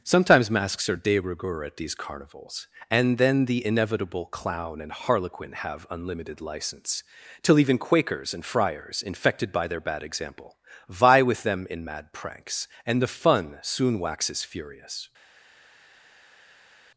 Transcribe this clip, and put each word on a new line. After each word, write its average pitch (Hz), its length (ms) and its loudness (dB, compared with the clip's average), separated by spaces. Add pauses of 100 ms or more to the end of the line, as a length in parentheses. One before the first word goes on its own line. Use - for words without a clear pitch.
Sometimes 170 460 6
masks 101 400 0
are 98 60 2
de 101 260 2
rigueur 87 420 -6
at 71 140 -10
these 80 180 -8
carnivals, - 720 -14 (220)
and 123 280 4
then 135 260 4
the 120 220 0
inevitable 107 640 0
clown 85 520 -8
and 78 140 -12
harlequin 90 580 -2
have 76 380 -10
unlimited 85 500 -8
license, - 640 -8 (380)
till 151 180 6
even 131 180 4
Quakers 95 560 0
and 87 120 -12
friars, 90 560 -2
infected 101 500 -2
by 85 160 -2
their 82 140 -6
bad 78 200 -6
example, - 560 -12 (300)
vie 123 340 8
with 120 220 2
them 92 260 -2
in 85 160 -8
mad 76 300 -12
pranks, - 560 -10 (180)
and 120 160 2
the 120 60 0
fun 90 540 2
soon 123 360 0
waxes - 460 -4
furious. 71 640 -12 (1900)